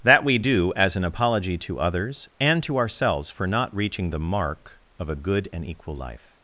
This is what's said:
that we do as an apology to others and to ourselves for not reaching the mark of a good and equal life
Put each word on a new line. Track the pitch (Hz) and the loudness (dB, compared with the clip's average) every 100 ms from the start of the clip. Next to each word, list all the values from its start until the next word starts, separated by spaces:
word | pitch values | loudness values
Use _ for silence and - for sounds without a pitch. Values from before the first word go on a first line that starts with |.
that | 120 143 | 8 6
we | 143 123 | 6 2
do | 127 117 87 | 4 4 2
as | - 98 | 2 2
an | 95 | 2
apology | 90 98 120 110 92 87 | -2 0 0 2 0 -4
to | - 65 | -4 -2
others | 85 87 110 139 - _ | 0 0 -4 -8 -16 _
and | 143 165 | 0 2
to | - 131 | 0 0
ourselves | 117 - 127 76 73 | 0 0 0 0 -4
for | - | -4
not | 95 110 127 | -2 0 -2
reaching | 101 104 - 90 | -2 -4 -2 -4
the | 78 | -4
mark | 82 101 78 76 - - _ - | -2 -2 -2 -6 -16 -20 _ -10
of | 80 | -6
a | |
good | 73 82 98 98 | -4 -2 -2 -2
and | 85 | -8
equal | 80 82 - | -8 -10 -10
life | 71 64 57 - _ | -10 -10 -14 -20 _